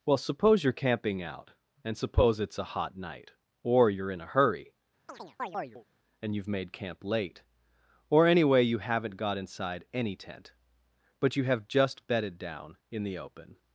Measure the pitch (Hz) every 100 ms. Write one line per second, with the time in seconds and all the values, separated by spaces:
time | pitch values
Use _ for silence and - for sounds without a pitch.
0 | - 139 - 143 214 214 143 - 131 117
1 | 110 95 82 71 - _ _ _ 113 110
2 | - - 120 107 104 - 90 98 82 92
3 | 87 69 - _ _ _ 120 123 117 95
4 | 95 92 82 135 135 80 - _ _ _
5 | - 220 175 - 226 196 139 110 _ _
6 | _ _ 110 104 98 101 90 - 95 92
7 | 98 113 90 - _ _ _ _ _ _
8 | _ 151 170 175 151 131 120 113 110 117
9 | 110 95 107 98 95 - 92 90 - 123
10 | 110 92 - - - _ _ _ _ _
11 | _ _ 135 139 127 123 104 135 135 -
12 | _ 117 104 87 92 76 76 80 _ 113
13 | 101 90 71 - - - _